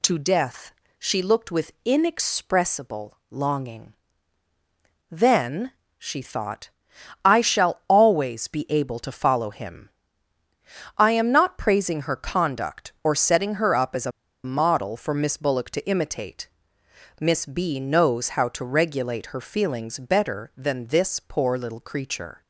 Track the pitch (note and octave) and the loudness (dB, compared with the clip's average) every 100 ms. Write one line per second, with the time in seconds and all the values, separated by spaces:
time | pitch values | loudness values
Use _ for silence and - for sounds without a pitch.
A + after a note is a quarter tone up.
0 | - E3+ D3 F3+ C3 - - _ _ _ | -2 -2 0 0 0 -6 -20 _ _ _
1 | - F#3+ F#3 A3+ - E3 D3+ _ A3+ C#4+ | -4 -4 2 0 0 -4 -4 _ 0 2
2 | E4 E4 - - - F#3 F3+ - B2+ G#2+ | 0 -2 -6 -6 0 0 0 -6 -8 -10
3 | G#2 _ _ B2 C#3 C#3+ B2+ A2+ A2 _ | -10 _ _ -4 -2 -2 -6 -14 -18 _
4 | _ _ _ _ _ _ _ _ _ _ | _ _ _ _ _ _ _ _ _ _
5 | _ D#3+ A#3+ A3 B2 D#3 B3+ _ _ _ | _ 2 4 4 0 -6 -8 _ _ _
6 | - C#3 - A#2+ G#2 G#2 - _ _ - | -10 -10 -8 -6 -6 -8 -14 _ _ -20
7 | - - F#3+ A3 A3+ - F3 - - G3 | -20 0 4 4 4 2 2 0 4 8
8 | A3 E3+ C3 A2+ - D3+ - D3+ C3 A#2 | 8 6 0 -4 -6 -6 0 0 0 -4
9 | - - C#3+ B2+ A2 - G2 E2+ - _ | -8 0 2 2 -2 -8 -12 -12 -20 _
10 | _ _ _ _ _ _ _ - - - | _ _ _ _ _ _ _ -20 -12 2
11 | G#3+ A3+ A#3 C4+ F4+ - - G3+ F#3+ D#3 | 4 4 4 4 2 0 2 2 2 -4
12 | C#3 C3+ - F#3 D#3+ A#2+ F2 - - _ | -4 -6 -2 0 0 -2 -6 -8 -20 _
13 | D#3 D3 - E3+ G3+ G3+ G#3+ B2+ C3 B2+ | 0 2 2 2 2 0 2 2 0 -2
14 | B2+ - _ _ C3 C3+ E3 D#3+ G2 A#2 | -6 -10 _ _ -6 0 2 2 -2 -6
15 | - D3 D3 - D3 C3 - - F#3 F#3+ | -4 -2 -2 -2 0 0 -2 -6 -2 -2
16 | D3+ - G2+ - - _ _ _ _ - | -2 -6 -10 -12 -20 _ _ _ _ -20
17 | - _ D#3 D#3+ - C3+ F3+ C3+ C3+ D#3+ | -20 _ 0 0 -2 -4 -4 -4 2 4
18 | D#3+ A#2+ A#2+ - B2 - B2 C#3+ E3+ C#3 | 4 2 -4 -2 -2 -2 -2 0 0 -2
19 | B2 A#2 - C3 - G#3 G3 A#2+ A2+ - | -4 -6 -8 -12 -6 -2 -2 -2 -8 -12
20 | B2 F#3+ G3+ G2+ A2+ - C#3 B2+ A#2 D#3 | 0 0 2 -6 -10 -6 -4 -4 0 2
21 | F#3 - _ - B2+ B2+ A#2+ A2+ - C#3+ | 2 -4 _ 0 0 0 -4 -10 -8 -8
22 | C3+ - E2+ - | -6 -8 -10 -14